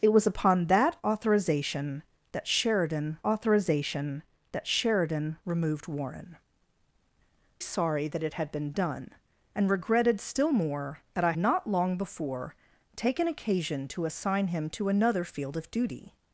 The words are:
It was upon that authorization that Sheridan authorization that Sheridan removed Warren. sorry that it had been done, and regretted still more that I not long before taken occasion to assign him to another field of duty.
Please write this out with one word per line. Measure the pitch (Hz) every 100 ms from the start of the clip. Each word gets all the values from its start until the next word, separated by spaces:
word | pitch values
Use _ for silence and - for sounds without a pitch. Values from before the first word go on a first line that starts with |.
It | 214
was | 214
upon | 208 - 202 185
that | 170 190 294 -
authorization | 208 214 220 208 175 147 143 147 143 139 - _ _
that | - -
Sheridan | - 233 214 160 156 151 156
authorization | - 214 226 214 190 147 143 143 143 143 - _ _
that | - -
Sheridan | - 226 208 160 156 156 160 -
removed | 170 160 151 -
Warren. | 147 135 - 175 156 _ _ _ _ _ _ _ _ _ _ _ _
sorry | - - 165 151 151
that | 156
it | 156
had | 170 151
been | 151 147
done, | 170 175 127 127 - _ _ _
and | 208 196
regretted | 196 170 233 240 208
still | - - 302
more | 254 160 143 139 147 _
that | -
I | 170 160
not | 202 359 -
long | 185 180 180
before | 196 - 147 127 135 - _ _ _
taken | - 233 254 339
occasion | 311 - 185 156 139 135
to | -
assign | 160 - 196 196 190
him | 170 151
to | - 196
another | 202 226 202
field | 170 - 139 160
of | -
duty. | 226 240 123 - _ _